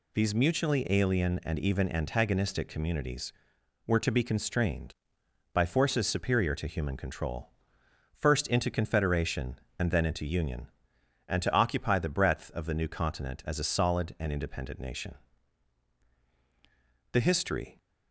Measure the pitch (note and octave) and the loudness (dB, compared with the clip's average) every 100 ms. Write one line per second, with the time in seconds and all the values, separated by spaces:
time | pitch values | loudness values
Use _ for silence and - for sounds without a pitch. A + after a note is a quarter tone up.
0 | _ - G#2+ G#2+ C#3+ E3 D#3 C#3+ - G2 | _ -2 0 2 2 2 0 0 2 2
1 | F#2+ F#2 F2+ F2 - D#2+ G2 G2 F#2+ E2 | 4 2 2 0 -2 0 2 2 0 0
2 | D2+ A2+ A2+ F#2+ G2 - - - D#2+ D#2+ | -2 0 0 0 0 -4 -6 -4 -2 -2
3 | B1+ B1 - _ _ _ _ _ - A2+ | -4 -8 -12 _ _ _ _ _ 0 0
4 | A#2+ A#2 A#2 A2 - B2 G#2+ B1+ C2 - | 2 0 0 -2 0 0 0 -2 -10 -18
5 | _ _ _ _ _ F2+ E2+ C3 C3+ B2 | _ _ _ _ _ 0 2 4 2 2
6 | G#2 F#2 - B2 D#2+ C#2+ D2+ - C#2+ C2+ | -2 -4 0 2 2 -2 -4 -4 -4 -4
7 | C2+ - C#2 B1 - _ _ _ _ _ | -8 -6 -6 -6 -12 _ _ _ _ _
8 | _ _ D3 C#3 - A#2+ B2 - G#2+ G#2+ | _ _ 4 4 2 0 2 -2 2 4
9 | F#2+ F2 E2 - B1+ C2 _ - F2 E2+ | 4 2 0 -2 -6 -8 _ -2 2 4
10 | E2 D#2 D2+ F2 D2+ B1 C2 _ _ _ | 2 -2 -2 -2 -2 -4 -12 _ _ _
11 | _ _ - F2+ - F2 A2+ - - G2 | _ _ -4 0 2 4 2 0 0 0
12 | E2 C#2+ F#2+ D#2 - - E2 D#2+ D#2+ - | 0 2 4 2 -4 -8 -4 -2 -2 0
13 | D#2+ - C2+ C2+ - D#2 D2+ - F2 F2 | -2 -2 -8 -6 -6 -4 -4 0 2 2
14 | E2+ - D#2+ D2 C#2+ - C2 C2 C2 C2 | -2 -4 -4 -2 -4 -6 -8 -8 -8 -8
15 | - - _ _ _ _ _ _ _ _ | -10 -14 _ _ _ _ _ _ _ _
16 | _ _ _ _ _ _ _ _ _ _ | _ _ _ _ _ _ _ _ _ _
17 | _ B2 A#2+ F3+ - B1 - - _ _ | _ 2 2 0 -2 -6 -6 -16 _ _
18 | _ | _